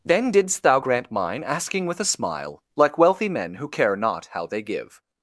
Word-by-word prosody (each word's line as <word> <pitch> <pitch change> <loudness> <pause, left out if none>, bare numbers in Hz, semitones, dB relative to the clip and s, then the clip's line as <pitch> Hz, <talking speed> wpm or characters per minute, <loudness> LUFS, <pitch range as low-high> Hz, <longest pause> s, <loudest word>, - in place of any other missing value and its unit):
Then 240 +9 +2
didst 200 -3 +3
thou 130 - +6
grant 125 -2 -1
mine - - -4
asking 190 -1 -3
with 175 0 -5
a 215 - -1
smile, 75 - -3
Like 150 0 +4
wealthy 185 +5 +5
men 90 - -5
who 145 - -9
care 100 - +1
not 110 +2 -2
how - - -7
they 105 - -5
give. 105 - -9
150 Hz, 205 wpm, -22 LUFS, -, -, thou